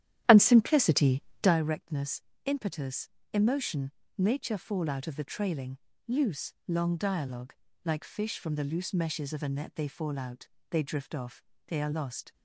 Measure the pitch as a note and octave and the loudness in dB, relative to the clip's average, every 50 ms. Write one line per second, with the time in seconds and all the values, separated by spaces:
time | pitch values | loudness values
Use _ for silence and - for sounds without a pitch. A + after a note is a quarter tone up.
0 | _ _ _ _ _ - A3 G#3 - - B3 A#3 G#3+ - - C#4+ - - D3 - | _ _ _ _ _ 10 10 10 10 10 8 6 8 6 2 4 4 4 4 4
1 | D3+ C3+ B2+ C3+ - - - - - F#3+ E3+ D#3+ D#3 D3+ D#3 E3+ _ _ D3+ C#3+ | 4 2 2 0 -4 -12 -14 0 2 2 4 4 0 -2 -4 -6 _ _ -6 -6
2 | C#3 - - - _ _ _ _ _ C#4 C#4+ C#4 - G3 - - C#3 C3 C3 - | -4 -6 -8 -12 _ _ _ _ _ -4 -4 -2 -4 -6 -6 -4 -8 -6 -8 -10
3 | - _ _ - - _ - G#3 G#3 A#3 C4+ C#4+ - - - C#3+ C3+ C#3 _ _ | -12 _ _ -20 -16 _ 0 2 2 2 2 0 -4 -4 -4 -4 -4 -6 _ _
4 | _ _ _ - F#3 G3+ B3+ C#4+ - - A3+ F3+ - - G#3 F#3 E3+ D#3 C#3 C3+ | _ _ _ 0 0 0 0 -2 -4 -6 -6 -6 -4 -4 -4 -2 -2 -2 -2 -4
5 | - E3 C#3 D3 C#3+ - - - G#3 G3 E3 C#3 C3 B2+ C3+ - _ _ _ _ | -6 -6 -6 -6 -8 -8 -4 -4 -2 -2 -2 -4 -6 -8 -10 -12 _ _ _ _
6 | _ - A#3+ C#4+ C#4+ G#3+ D3 - - - _ _ _ - E3+ E3+ E3+ E3+ E3+ D#3+ | _ -4 -2 0 0 0 -2 -4 -10 -14 _ _ _ -2 -2 0 0 0 -2 0
7 | - G3 F#3+ E3+ C#3+ B2 B2 A#2+ B2 B2+ - _ _ - _ _ _ E3+ D#3 D3+ | -2 -2 -2 -2 -4 -4 -6 -8 -10 -12 -16 _ _ -20 _ _ _ -2 -2 -2
8 | - - - - G#3+ A3 - - - E3 D3+ D3 C#3+ C#3+ D#3 F3 F3+ - - F3 | -4 -10 -6 -6 -6 -4 -6 -6 -4 -4 -2 -2 -2 -2 -4 -4 -4 -2 -2 -2
9 | E3 D#3+ - - D3 C#3 D#3 C#3+ D3+ C#3 C#3 C#3 D3 - _ - D3+ C#3 - - | -2 -2 -4 -6 -6 -6 -6 -4 -4 -4 -4 -4 -6 -8 _ -6 -6 -6 -4 -6
10 | D#3+ D3+ C#3+ C#3 C3 B2 B2 - - _ _ _ _ _ - D#3+ D3 - - C#3+ | -6 -4 -4 -6 -6 -8 -10 -14 -18 _ _ _ _ _ -2 -2 0 0 -4 -6
11 | - _ - C#3 B2 B2 - - _ _ - _ _ - E3+ D3 D3 D3+ D3 D#3+ | -4 _ -8 -6 -6 -8 -12 -16 _ _ -20 _ _ -6 -4 -2 -2 -2 -2 -4
12 | C#3+ B2+ - - - - _ _ | -4 -6 -8 -12 -14 -16 _ _